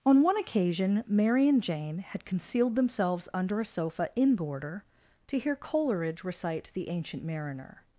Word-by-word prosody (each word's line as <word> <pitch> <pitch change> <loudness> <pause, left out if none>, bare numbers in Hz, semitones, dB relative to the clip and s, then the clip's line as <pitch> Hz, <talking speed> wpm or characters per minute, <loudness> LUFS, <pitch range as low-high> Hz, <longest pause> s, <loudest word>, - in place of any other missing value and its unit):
On 275 +1 +8
one 370 +4 +4
occasion 200 - +1
Mary 220 +6 +4
and 275 -4 +6
Jane 155 -3 -4
had 200 +1 -9
concealed 225 +7 0
themselves 200 -9 +1
under 185 +3 -1
a - - -3
sofa 170 -5 -3
in 260 +2 +5
border 150 +2 -6 0.4
to 275 - -1
hear 285 +3 0
Coleridge 225 - -1
recite 175 -3 -5
The 185 -3 -5
Ancient 170 -1 -5
Mariner. 150 -4 -8
190 Hz, 160 wpm, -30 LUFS, 165-250 Hz, 0.4 s, On